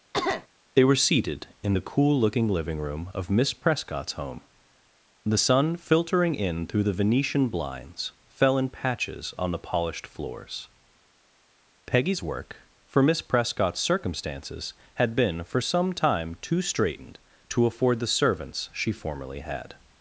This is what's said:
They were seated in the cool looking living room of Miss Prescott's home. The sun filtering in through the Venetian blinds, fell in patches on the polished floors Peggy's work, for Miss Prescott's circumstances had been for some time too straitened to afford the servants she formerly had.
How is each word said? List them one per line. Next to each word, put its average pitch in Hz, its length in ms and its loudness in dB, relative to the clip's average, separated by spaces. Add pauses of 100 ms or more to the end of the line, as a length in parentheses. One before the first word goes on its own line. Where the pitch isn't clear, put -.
(720)
They 131 100 8
were 135 120 6
seated 98 500 0 (160)
in 98 140 2
the 95 80 0
cool 143 360 2
looking 113 300 2
living 82 300 0
room 76 340 -4
of 92 160 -4
Miss 110 240 2
Prescott's - 600 -2
home. 139 280 -8 (840)
The 107 140 2
sun 143 420 2
filtering 170 580 2
in 85 320 -2
through 104 160 2
the 98 160 0
Venetian 127 480 2
blinds, 71 640 -6 (160)
fell 135 300 2
in 131 120 0
patches - 680 -6
on 90 140 0
the 85 60 -2
polished - 500 -4
floors 60 640 -10 (1160)
Peggy's 139 380 0
work, 69 380 -8 (240)
for - 160 4
Miss 160 180 4
Prescott's 107 600 0
circumstances - 920 -4 (200)
had 113 220 0
been 87 280 2
for - 160 -2
some 180 380 0
time 82 480 0
too 170 180 0
straitened - 560 -2 (320)
to 120 160 2
afford 120 340 2
the 117 80 -2
servants 80 680 -2
she - 180 -2
formerly 69 460 -6
had. 71 380 -8 (240)